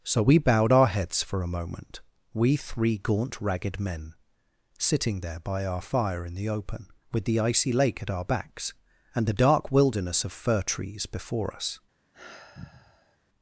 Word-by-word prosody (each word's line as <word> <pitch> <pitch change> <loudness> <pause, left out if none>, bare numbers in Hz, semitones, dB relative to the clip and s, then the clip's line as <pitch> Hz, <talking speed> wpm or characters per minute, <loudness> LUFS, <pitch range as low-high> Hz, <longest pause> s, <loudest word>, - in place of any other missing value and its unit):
So 115 -4 +2
we 140 +8 +7
bowed 115 -6 +3
our 130 0 +8
heads 100 -7 +1
for 95 -2 -4
a 85 0 -6
moment, 85 -1 -9 0.3
we 120 +6 +2
three 115 -6 -2
gaunt, 110 +5 -3
ragged 100 0 -4
men, 85 -5 -7 0.6
sitting 105 -5 +4
there 85 -2 -9
by 95 +2 -5
our 90 -2 -5
fire 95 -5 -3
in 85 - -11
the 100 +4 -6
open, 105 0 -7 0.2
with 115 -4 -3
the 115 0 0
icy 120 +4 +4
lake 125 0 +1
at - - -9
our 90 -2 -5
backs - - -4 0.4
and 115 -2 -1
the 110 - +1
dark 135 +7 +3
wilderness 110 -11 +4
of 100 - -8
fir 110 0 -1
trees 100 +2 -3
before - - -6
us. - - -4
105 Hz, 165 wpm, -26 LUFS, 95-120 Hz, 0.6 s, our